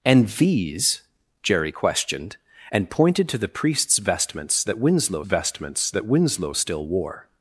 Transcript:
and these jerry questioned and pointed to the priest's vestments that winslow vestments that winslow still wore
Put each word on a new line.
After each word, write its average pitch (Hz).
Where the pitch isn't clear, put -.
and 127
these 104
jerry 80
questioned -
and 104
pointed 175
to 127
the 104
priest's -
vestments 87
that -
winslow 123
vestments 80
that 98
winslow 117
still 76
wore 82